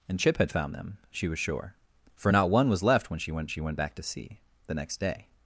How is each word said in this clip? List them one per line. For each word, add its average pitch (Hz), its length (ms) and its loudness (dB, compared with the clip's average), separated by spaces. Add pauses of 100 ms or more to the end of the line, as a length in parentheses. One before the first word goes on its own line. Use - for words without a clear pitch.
And 92 120 -4
Chip 160 180 4
had - 140 2
found 73 220 -2
them, - 240 -12 (120)
she - 180 -4
was 80 120 -2
sure, 82 360 -6 (400)
for 101 180 2
not 98 180 6
one 123 200 6
was 92 140 2
left 117 280 2
when 80 80 -6
she - 120 -8
went 80 160 -4
she - 120 -8
went 78 160 -4
back 76 200 -4
to 85 80 -12
see, - 360 -12 (280)
the 82 80 -4
next - 240 -8
day. 92 280 -4 (180)